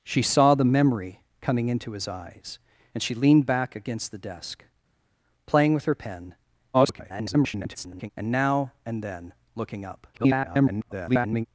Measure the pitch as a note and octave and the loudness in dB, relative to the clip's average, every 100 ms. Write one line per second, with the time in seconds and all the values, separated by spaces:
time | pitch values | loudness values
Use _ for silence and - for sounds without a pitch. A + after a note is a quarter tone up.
0 | - C#3 A#2+ - C#3 C#3+ B2+ C3+ C#3+ A2+ | -2 -2 2 4 6 6 4 4 4 2
1 | F#2 - _ _ - B2 A#2 A#2+ - G2+ | -6 -16 _ _ -2 -2 -2 -4 -6 -10
2 | G2 F#2 E2+ - - - _ _ _ A2+ | -10 -10 -14 -18 -18 -18 _ _ _ -8
3 | - A#2 C#3 D3+ C3+ B2+ B2+ A2 A2+ A2+ | -6 2 6 6 6 0 -2 -8 -8 -8
4 | - G#2 G2 E2+ - - _ _ _ _ | -8 -12 -12 -12 -14 -16 _ _ _ _
5 | _ _ _ _ - D3+ D3+ D3+ D#3 D3 | _ _ _ _ 0 4 4 2 0 -4
6 | A2+ F2+ F2+ _ _ _ _ C3 C#3 - | -6 -12 -14 _ _ _ _ 4 4 0
7 | - - A2 D3 C3+ G2+ F#2+ - F#2 F2+ | -12 -8 0 2 2 -2 -8 -10 -14 -12
8 | G#2+ - G#2+ B2+ C#3 C#3 C3+ _ A#2 A2+ | -12 -6 -2 0 2 0 -2 _ -8 -6
9 | G#2 F2 E2+ _ _ - A#2 G#2 F#2+ - | -6 -10 -14 _ _ -10 -8 -8 -12 -14
10 | - _ C3+ C3 C3+ C#3 C#3 G2+ - G2 | -20 _ 2 2 0 2 2 0 -6 -8
11 | E2+ B2+ A2+ A2+ A2+ | 0 0 2 -2 -2